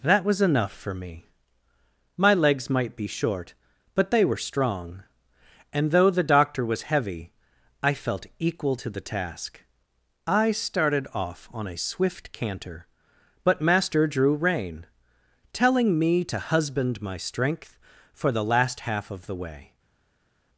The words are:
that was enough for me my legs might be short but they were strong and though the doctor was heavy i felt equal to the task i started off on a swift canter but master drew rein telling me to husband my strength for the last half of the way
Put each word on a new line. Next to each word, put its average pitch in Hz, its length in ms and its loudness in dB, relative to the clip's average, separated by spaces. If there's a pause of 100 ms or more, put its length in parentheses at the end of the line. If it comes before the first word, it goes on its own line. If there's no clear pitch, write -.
that 175 220 4
was 196 160 2
enough 135 300 4
for - 240 -8
me 90 320 -12 (880)
my 196 160 6
legs 147 380 2
might 127 240 0
be 107 100 -6
short 101 480 -4 (400)
but - 160 2
they 220 160 4
were 117 240 -2
strong 95 540 -4 (680)
and 151 200 0
though 180 180 6
the 180 140 0
doctor 143 420 4
was 113 240 -4
heavy 98 420 -4 (520)
i 143 100 2
felt 107 320 -4 (140)
equal 160 360 -2
to 127 140 -8
the 101 120 -8
task - 640 -8 (600)
i 214 280 2
started 147 600 0
off 87 400 -6
on 110 140 -6
a 87 100 -8
swift - 540 -4
canter 92 560 -8 (560)
but 180 180 2
master 160 460 2
drew 135 280 2
rein 120 500 -2 (680)
telling 240 480 2
me 170 240 2
to 120 160 -4
husband 139 640 -2
my 95 160 -6
strength - 600 -4 (360)
for - 180 0
the 110 140 0
last 120 360 2
half 107 300 -4
of 92 160 -10
the 101 80 -6
way 80 380 -12 (840)